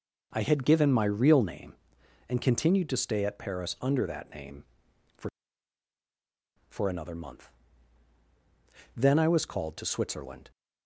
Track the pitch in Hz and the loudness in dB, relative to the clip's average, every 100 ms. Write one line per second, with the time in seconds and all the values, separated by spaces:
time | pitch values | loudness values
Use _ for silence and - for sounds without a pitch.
0 | _ _ _ 113 107 147 131 156 147 123 | _ _ _ -4 0 2 4 4 4 4
1 | 104 104 135 151 95 71 - - _ _ | 2 2 6 6 4 -4 -16 -20 _ _
2 | _ _ - 123 - 120 165 196 165 127 | _ _ -6 0 2 2 2 2 0 -4
3 | - 107 101 - - 90 87 - 131 135 | -2 -2 -2 -4 -8 -6 -6 -6 -2 0
4 | 90 76 - 76 69 71 - _ _ _ | -2 -4 -10 -14 -14 -16 -20 _ _ _
5 | _ _ - _ _ _ _ _ _ _ | _ _ -12 _ _ _ _ _ _ _
6 | _ _ _ _ _ _ _ - 98 90 | _ _ _ _ _ _ _ -4 -2 -2
7 | 76 85 76 60 - _ _ _ _ _ | -8 -10 -12 -14 -20 _ _ _ _ _
8 | _ _ _ _ _ _ _ - - - | _ _ _ _ _ _ _ -20 -16 2
9 | 139 147 160 170 - 98 80 - - - | 4 4 4 2 0 -6 -6 -6 -8 -4
10 | 107 - 67 65 64 _ _ _ | -4 -4 -10 -14 -18 _ _ _